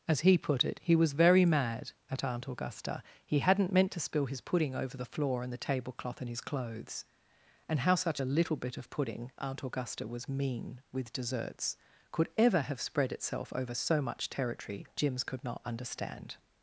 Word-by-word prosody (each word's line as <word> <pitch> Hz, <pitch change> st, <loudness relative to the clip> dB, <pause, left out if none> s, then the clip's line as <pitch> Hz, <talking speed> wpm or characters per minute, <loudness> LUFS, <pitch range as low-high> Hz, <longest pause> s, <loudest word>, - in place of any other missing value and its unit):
As 155 Hz, -3 st, +3 dB
he 185 Hz, +3 st, +9 dB
put 145 Hz, -6 st, +3 dB
it, -, -, -3 dB
he 170 Hz, -, +5 dB
was 165 Hz, -3 st, +5 dB
very 175 Hz, +4 st, +8 dB
mad 140 Hz, -9 st, +2 dB, 0.2 s
at 135 Hz, -, -3 dB
Aunt 125 Hz, -1 st, -3 dB
Augusta. 125 Hz, -2 st, -6 dB, 0.2 s
He 150 Hz, -, +1 dB
hadn't 190 Hz, +5 st, +4 dB
meant 185 Hz, 0 st, +5 dB
to 180 Hz, -, -5 dB
spill 150 Hz, -2 st, 0 dB
his 135 Hz, -1 st, -5 dB
pudding 155 Hz, -7 st, +1 dB
over 130 Hz, +1 st, -4 dB
the 125 Hz, -, -5 dB
floor 130 Hz, -2 st, -1 dB
and 125 Hz, 0 st, -5 dB
the 125 Hz, -, -7 dB
tablecloth 125 Hz, -2 st, -4 dB
and 125 Hz, -, -4 dB
his 120 Hz, +1 st, -4 dB
clothes; 120 Hz, -6 st, -5 dB, 0.6 s
and 155 Hz, -4 st, +1 dB
how 180 Hz, +7 st, +6 dB
such 170 Hz, -5 st, +1 dB
a 135 Hz, -, 0 dB
little 155 Hz, +4 st, +2 dB
bit 125 Hz, -1 st, -5 dB
of -, -, -9 dB
pudding 130 Hz, -3 st, -4 dB
Aunt 135 Hz, 0 st, -5 dB
Augusta 125 Hz, -4 st, -4 dB
was 120 Hz, +3 st, -7 dB
mean 135 Hz, -2 st, -3 dB
with 130 Hz, -3 st, -5 dB
desserts 125 Hz, -2 st, -2 dB, 0.4 s
could 165 Hz, -, +1 dB
ever 220 Hz, -7 st, +6 dB
have 140 Hz, -2 st, -5 dB
spread 140 Hz, -4 st, 0 dB
itself -, -, -4 dB
over 125 Hz, -1 st, -3 dB
so 150 Hz, +5 st, +2 dB
much 120 Hz, -4 st, -3 dB
territory 120 Hz, -6 st, -4 dB
Jims 130 Hz, -4 st, +1 dB
could 130 Hz, -2 st, -6 dB
not 120 Hz, -, -5 dB
understand. 120 Hz, +1 st, -6 dB
135 Hz, 195 wpm, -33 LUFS, 125-155 Hz, 0.6 s, he